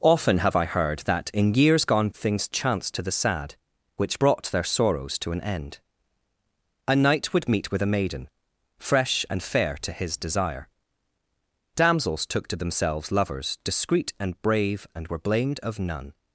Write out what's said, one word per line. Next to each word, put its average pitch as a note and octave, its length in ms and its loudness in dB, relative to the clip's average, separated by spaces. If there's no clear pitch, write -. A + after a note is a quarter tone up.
Often D#3 380 4
have F#2 160 2
I F2 100 4
heard D#2 400 -2
that F2 260 0
in G#2 220 2
years D3+ 320 4
gone G#2+ 280 2
things G#2 340 -2
chanced - 460 -4
to - 80 -4
the F#2 100 -4
sad, D#2 440 -2
which - 240 0
brought - 320 2
their F2 120 2
sorrows D#2 540 0
to - 140 -4
an E2+ 100 -2
end. D#2+ 380 -6
A C3 60 4
knight C#3 400 2
would F3 140 2
meet G#2 240 0
with G2 100 0
a G2+ 100 0
maiden, F#2 380 -2
fresh - 500 0
and F#2+ 140 -2
fair E2+ 400 0
to - 100 -8
his F2 260 -6
desire. E2 500 -4
Damsels D#3+ 540 2
took - 200 -4
to - 80 -4
themselves E2 540 -2
lovers, F2+ 540 -2
discreet - 560 -2
and F#2 240 -4
brave, G#2 500 0
and D#2+ 140 -10
were E2 120 -4
blamed B2 400 0
of G#2+ 200 -8
none. D2 340 -4